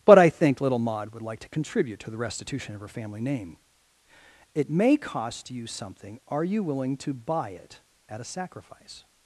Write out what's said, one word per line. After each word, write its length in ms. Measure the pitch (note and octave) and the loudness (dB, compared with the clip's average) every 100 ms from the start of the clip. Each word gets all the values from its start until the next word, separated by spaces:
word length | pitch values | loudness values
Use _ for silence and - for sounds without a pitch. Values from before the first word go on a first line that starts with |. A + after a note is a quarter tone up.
But 140 | - G3 | 12 10
I 120 | E3+ | 10
think 320 | - D#3 B2+ | 6 2 2
little 180 | C#3 B2 | 0 0
Maud 340 | A#2 G#2+ G#2 | -2 -4 -8
would 80 | A2 | -10
like 180 | A2 A2+ | -10 -10
to 80 | - | -8
contribute 500 | D#3+ D3+ A#3+ C#3 G2 | -8 -4 -2 -2 -6
to 100 | - | -10
the 60 | A2 | -6
restitution 560 | A#2 - G#2+ C3+ - | -6 -6 -8 -10 -10
of 80 | G#2 | -12
her 60 | G#2 | -12
family 340 | - G#2+ G#2 | -12 -10 -6
name. 360 | B2 C#3 F2+ D2+ _ _ _ _ _ - - - _ | -4 -4 -8 -16 _ _ _ _ _ -20 -20 -20 _
It 140 | D#3 C#3 | -4 0
may 280 | D#3+ A#3+ D4 | 2 4 4
cost 540 | - C3+ A2+ - - | 2 -6 -6 -10 -12
you 160 | B2 A2+ | -10 -10
something 520 | - G2+ F#2 G2 A2 - | -10 -12 -12 -16 -16 -6
are 160 | D3 | -4
you 200 | F3 G#3+ | -2 -2
willing 340 | F3 C3+ C3 C3+ | -2 -2 -2 -4
to 160 | - | -6
buy 380 | C3 A2+ E3 A2+ | -8 -4 -4 -4
it 300 | F2+ - - _ _ - | -12 -18 -20 _ _ -14
at 120 | G#2+ | -14
a 40 | |
sacrifice? 800 | A#2+ F#3 F3+ - - - - - _ _ | -10 -10 -10 -14 -20 -20 -20 -20 _ _